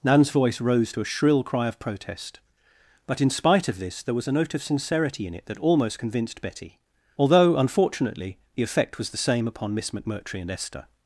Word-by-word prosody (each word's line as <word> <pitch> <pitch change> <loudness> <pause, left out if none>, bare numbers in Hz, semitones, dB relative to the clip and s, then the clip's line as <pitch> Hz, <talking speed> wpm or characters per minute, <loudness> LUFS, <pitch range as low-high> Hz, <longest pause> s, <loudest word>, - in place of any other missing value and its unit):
Nan's 140 +1 +6
voice 130 -5 +1
rose 120 -2 +2
to - - -5
a - - -3
shrill 145 0 +3
cry 120 -2 -2
of 115 - -6
protest, 105 -5 -9 0.7
but - - -3
in 135 -1 +4
spite 175 +6 +3
of 95 - -3
this 90 -2 -8
there 120 - -3
was 120 +3 -3
a - - -1
note 160 +2 0
of 150 -3 -4
sincerity 145 - -1
in 85 - -10
it 85 - -14
that 105 - -9
almost 155 -9 +2
convinced 115 0 -5
Betty, - - -11 0.4
although 170 +4 +7
unfortunately 130 - 0 0.2
the - - -1
effect - - -1
was - - -5
the - - -12
same 120 -1 +1
upon 105 -2 -6
Miss 110 - -3
McMurtry 105 -2 -8
and 90 +1 -8
Esther. 95 - -8
125 Hz, 205 wpm, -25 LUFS, 110-145 Hz, 0.7 s, although